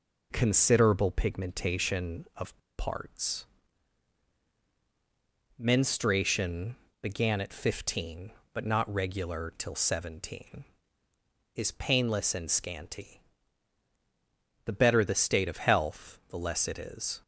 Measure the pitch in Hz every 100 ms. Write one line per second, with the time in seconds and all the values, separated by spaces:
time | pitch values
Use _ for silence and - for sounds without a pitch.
0 | _ _ _ - 117 98 - 117 113 98
1 | 98 - 107 - 92 - 92 90 - 95
2 | 87 82 - - - - _ - - -
3 | - - - - - _ _ _ _ _
4 | _ _ _ _ _ _ _ _ _ _
5 | _ _ _ _ _ - 117 123 135 -
6 | 113 98 95 - 90 85 101 123 _ _
7 | 107 98 113 104 101 - 120 - - -
8 | 82 82 101 - _ 117 107 110 113 98
9 | 95 95 85 82 82 - - 82 - 85
10 | 85 80 - - - - - _ _ _
11 | _ _ _ _ _ - 110 - - 131
12 | 120 104 - 92 82 - - 80 78 -
13 | - - _ _ _ _ _ _ _ _
14 | _ _ _ _ _ _ - 101 120 117
15 | 98 95 - 104 87 - - 101 76 -
16 | - - _ 87 85 82 - 85 82 -
17 | - -